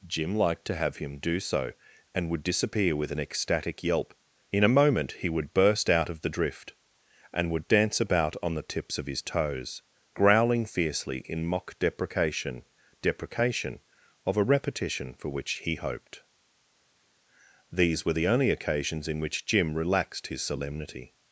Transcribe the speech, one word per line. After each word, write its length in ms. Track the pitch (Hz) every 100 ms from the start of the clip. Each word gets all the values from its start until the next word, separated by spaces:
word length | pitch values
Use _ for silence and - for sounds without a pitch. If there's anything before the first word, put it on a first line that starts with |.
Jim 300 | 87 80 80
liked 300 | 107 90 82
to 100 | -
have 220 | 85 78 -
him 220 | 71 71
do 200 | 85 87
so, 340 | - 71 64 - - - _
and 160 | 92 82
would 140 | 82
disappear 520 | 90 85 117 110 95
with 160 | 76 73
an 80 | 73
ecstatic 640 | 73 - - 82 85 -
yelp. 300 | 85 80 - - _ _ _
In 120 | 101
a 140 | 104 131
moment 360 | 147 98 69
he 160 | - 87
would 240 | 80 76
burst 360 | - 98 107 -
out 200 | 82 76
of 120 | 82
the 80 | 92
drift 440 | - 78 - - _ _ _ _ _ -
and 160 | - 87
would 200 | 82 -
dance 320 | 107 107 -
about 340 | 104 87 78 -
on 120 | 85
the 60 | 80
tips 360 | - 80 - -
of 100 | 69
his 140 | 67
toes 600 | - 85 76 67 62 - _ _ _
growling 520 | - 101 107 120 120
fiercely 580 | 110 - 80 71 - 65
in 200 | - 82
mock 340 | 82 90 - -
deprecation 880 | 87 - 90 98 80 - - 62 - _ _ _
deprecation 760 | 90 - 82 - 123 120 69 58 _ _ _ _
of 100 | -
a 80 | 101
repetition 720 | 104 139 - - 80 - 65
for 160 | - 76
which 320 | 69 - -
he 120 | -
hoped. 480 | 80 71 60 _ - _ _ _ _ _ _ _ _ _ _ _ _ - _ _
These 320 | 87 87 80
were 80 | 82
the 160 | 80 85
only 220 | 123 123
occasions 580 | 76 - 73 73 80 76
in 100 | 78
which 280 | 78 - -
Jim 300 | 107 82 78
relaxed 520 | 82 95 85 - -
his 160 | 67
solemnity. 720 | - 69 71 76 76 65 62 _ _